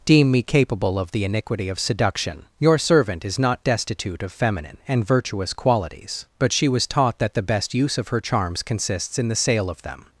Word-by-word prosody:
"Deem 150 -4 +7
me 125 -1 +4
capable 120 -9 +1
of 95 -3 -4
the 110 -1 -2
iniquity 105 0 -3
of 95 - -5
seduction. - - -1
Your 160 +1 +6
servant 135 - +3
is 100 -2 -4
not 125 -1 +1
destitute 110 -7 -2
of 95 - -7
feminine 95 -9 -3
and 125 -5 0
virtuous 105 -6 0
qualities; - - -1
but - - +2
she 150 - +3
was 125 -4 +2
taught 135 -5 +1
that 110 -3 -2
the 120 - 0
best 105 0 -1
use 130 +2 +1
of - - -3
her 120 - -1
charms 90 -4 -2
consists 100 0 -3
in 125 - 0
the 115 - -2
sale 110 -4 +2
of 80 -6 -11
them. - - -12
115 Hz, 205 wpm, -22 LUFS, 95-130 Hz, -, Deem